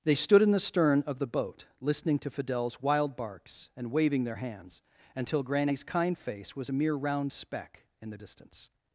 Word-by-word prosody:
They 150 -2 +4
stood 200 +8 +8
in 215 -1 +6
the 200 - +4
stern 160 -7 +4
of 140 -3 -5
the 140 - -1
boat, 115 - -5
listening 150 +2 +1
to 145 - -7
Fidel's 125 -4 -4
wild 145 0 +2
barks, 105 -7 -10
and 120 -2 -7
waving 150 -3 +2
their 115 -2 -5
hands, 100 -8 -10 0.3
until 135 +3 -1
Granny's 140 +1 0
kind 175 0 0
face 100 - -9
was 135 0 -6
a - - -3
mere 150 +3 +1
round 140 -1 -2
speck - - -9
in 110 -1 -11
the 105 - -12
distance. 105 -3 -16
140 Hz, 195 wpm, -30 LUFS, 125-150 Hz, 0.3 s, stood